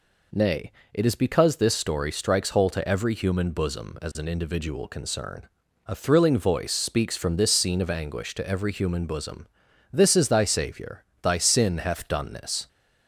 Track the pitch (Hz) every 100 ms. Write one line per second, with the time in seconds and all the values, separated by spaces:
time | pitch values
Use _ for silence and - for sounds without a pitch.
0 | _ _ _ 98 104 76 - _ _ -
1 | 117 - 127 - 165 143 107 - - 73
2 | 73 - - 95 - 101 95 - 92 98
3 | 117 110 95 90 90 78 78 71 52 -
4 | 80 76 78 85 80 85 80 65 58 -
5 | - - 50 50 - _ _ _ - 95
6 | - 156 170 123 98 80 - - - 117
7 | 110 - 90 82 107 - 92 90 87 82
8 | 76 58 - - - 95 104 98 95 87
9 | 82 78 - - - _ _ _ _ 139
10 | 170 185 131 110 104 - 71 - - -
11 | _ _ 90 87 - - 107 82 87 85
12 | - 78 71 58 - - - _ _ _